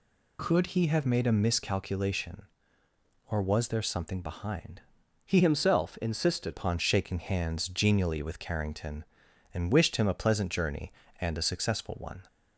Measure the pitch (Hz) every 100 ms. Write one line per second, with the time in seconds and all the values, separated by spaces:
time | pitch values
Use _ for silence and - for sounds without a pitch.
0 | _ _ _ - - 170 180 180 165 156
1 | 135 120 123 107 110 - - 98 - 95
2 | 98 95 - 90 - _ _ _ _ _
3 | _ _ - 107 95 104 117 110 - 90
4 | 82 92 85 - 104 92 - 92 - _
5 | _ _ _ 190 175 151 190 147 80 -
6 | 113 110 175 - 90 - 92 87 - 104
7 | - 90 - 92 82 82 - 90 104 104
8 | 90 78 76 - - 82 76 76 78 76
9 | - _ _ _ _ 90 87 143 165 -
10 | 104 90 110 107 95 90 80 71 82 -
11 | - - 87 80 - 90 - 107 - -
12 | - 90 - _ _